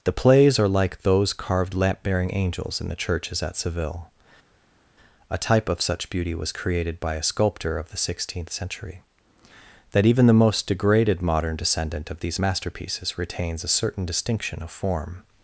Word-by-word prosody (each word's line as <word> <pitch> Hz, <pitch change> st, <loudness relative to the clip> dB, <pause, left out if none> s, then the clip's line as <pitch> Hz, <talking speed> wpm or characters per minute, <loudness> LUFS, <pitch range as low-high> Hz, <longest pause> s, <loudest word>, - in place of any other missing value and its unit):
The -, -, +1 dB
plays 135 Hz, +1 st, +7 dB
are 105 Hz, -2 st, +4 dB
like 95 Hz, -1 st, 0 dB
those 95 Hz, 0 st, +4 dB
carved 95 Hz, 0 st, -2 dB
lamp 95 Hz, +2 st, 0 dB
bearing 90 Hz, -2 st, -1 dB
angels 95 Hz, -3 st, -3 dB
in -, -, -6 dB
the -, -, -6 dB
churches -, -, -3 dB
at -, -, -6 dB
Seville; 85 Hz, -1 st, -5 dB, 1.2 s
a -, -, -3 dB
type 110 Hz, -3 st, +2 dB
of 85 Hz, -1 st, -1 dB
such 85 Hz, 0 st, -1 dB
beauty 85 Hz, -2 st, -3 dB
was 80 Hz, -1 st, -4 dB
created 85 Hz, -2 st, -3 dB
by 80 Hz, -2 st, -3 dB
a 80 Hz, -, -6 dB
sculptor 105 Hz, +5 st, 0 dB
of -, -, -8 dB
the -, -, -14 dB
sixteenth 85 Hz, -2 st, -4 dB
century 95 Hz, +1 st, -8 dB, 0.9 s
that 100 Hz, +1 st, +4 dB
even 120 Hz, +2 st, +6 dB
the 115 Hz, -, +8 dB
most 110 Hz, -2 st, +5 dB
degraded 100 Hz, -1 st, +3 dB
modern 80 Hz, -1 st, -1 dB
descendant 80 Hz, -1 st, -1 dB
of 80 Hz, -, -10 dB
these 85 Hz, +2 st, -4 dB
masterpieces 95 Hz, -2 st, -3 dB
retains 85 Hz, -2 st, -5 dB
a -, -, -7 dB
certain 95 Hz, -, +1 dB
distinction 90 Hz, +2 st, -3 dB
of 80 Hz, -, -11 dB
form. 90 Hz, +1 st, -5 dB
90 Hz, 170 wpm, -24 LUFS, 85-100 Hz, 1.2 s, the